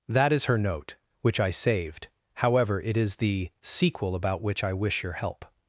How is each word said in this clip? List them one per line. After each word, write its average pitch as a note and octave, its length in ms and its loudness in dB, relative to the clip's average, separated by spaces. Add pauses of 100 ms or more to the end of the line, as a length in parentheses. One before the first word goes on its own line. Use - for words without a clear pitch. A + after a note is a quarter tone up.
That C3+ 260 4
is D3 120 2
her A#2+ 120 4
note, F#2+ 380 -2 (260)
which A2+ 180 2
I F#2+ 120 2
saved. F2+ 560 -2 (280)
However, A#2+ 460 2
it A2 160 -2
is A2 200 0
the G2 320 0 (120)
sequel G2 540 0
about F#2+ 260 -2
which G#2 220 -2
I F#2+ 100 -2
wish G2+ 300 -2
your F2 100 -6
help." - 320 -8 (220)